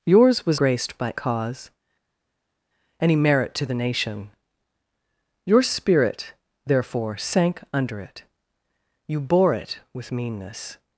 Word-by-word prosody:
Yours 235 +7 +7
was 160 -3 +1
graced 130 -4 0
by 120 -2 -5
cause, 120 0 -5 1.3
any 165 0 +3
merit 145 -4 +3
to 145 - -2
the 130 -2 -5
nation. 115 -4 -3 1.1
Your 220 +6 +6
spirit, 200 - +1 0.3
therefore, 125 -5 -1
sank 175 - 0
under 125 -7 -3
it; 95 - -17 0.8
you 155 -1 -4
bore 175 +4 +4
it - - -7
with 125 -1 -12
meanness. 115 -4 -8
130 Hz, 115 wpm, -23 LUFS, 120-165 Hz, 1.3 s, Yours